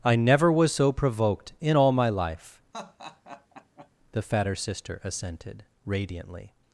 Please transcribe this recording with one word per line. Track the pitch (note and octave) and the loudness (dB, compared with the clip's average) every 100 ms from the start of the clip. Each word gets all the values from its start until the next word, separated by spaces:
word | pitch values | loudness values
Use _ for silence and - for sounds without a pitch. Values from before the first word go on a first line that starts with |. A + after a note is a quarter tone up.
"I | B2 | 2
never | A#2 A#2 C#3+ E3+ | 2 4 6 6
was | D#3+ D#3+ | 4 2
so | - C#3 | 4 0
provoked | C3 C#3 A2 G#2+ F#2+ - - | 2 -2 0 0 -2 -8 -6
in | D#3 D3+ | 0 4
all | C3+ | 4
my | B2+ A#2+ | 4 0
life!" | G2 E2 D#2+ - - _ - - _ - _ - - _ - _ - - _ _ | 0 -4 -6 -16 -20 _ -16 -16 _ -20 _ -20 -20 _ -20 _ -20 -20 _ _
the | A2 | -8
fatter | - G#2+ G2 | -2 -2 -2
sister | F#2+ - G2 - F#2 | -4 -6 -10 -10 -10
assented, | G2 - F#2 E2 - G#2 - _ - | -10 -8 -10 -10 -14 -16 -20 _ -6
radiantly. | G2 G2 E2+ F2+ F2 G2 _ _ | -4 -4 -10 -12 -16 -18 _ _